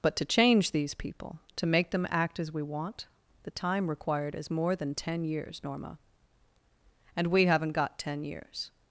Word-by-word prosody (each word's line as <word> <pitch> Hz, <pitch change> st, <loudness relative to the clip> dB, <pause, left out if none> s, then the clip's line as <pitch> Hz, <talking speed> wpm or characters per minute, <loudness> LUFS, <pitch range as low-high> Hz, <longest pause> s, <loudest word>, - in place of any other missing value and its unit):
But -, -, +2 dB
to -, -, 0 dB
change 230 Hz, -5 st, +7 dB
these 145 Hz, -2 st, -1 dB
people, 160 Hz, -, -11 dB, 0.2 s
to -, -, -1 dB
make 165 Hz, +1 st, +4 dB
them 180 Hz, -1 st, 0 dB
act 165 Hz, 0 st, 0 dB
as 160 Hz, -2 st, -3 dB
we 155 Hz, -2 st, -3 dB
want 150 Hz, +8 st, -6 dB, 0.4 s
the -, -, -10 dB
time 185 Hz, 0 st, -1 dB
required 145 Hz, -1 st, -2 dB
is 150 Hz, -, -8 dB
more 165 Hz, +3 st, +1 dB
than 145 Hz, -5 st, -4 dB
ten 165 Hz, +2 st, -3 dB
years, 155 Hz, -1 st, -5 dB
Norma. 140 Hz, -1 st, -9 dB, 1.2 s
And 170 Hz, 0 st, +1 dB
we 185 Hz, +2 st, +6 dB
haven't 160 Hz, -2 st, +4 dB
got 150 Hz, -2 st, -1 dB
ten 145 Hz, 0 st, -5 dB
years." 145 Hz, -1 st, -8 dB
160 Hz, 180 wpm, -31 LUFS, 150-175 Hz, 1.2 s, change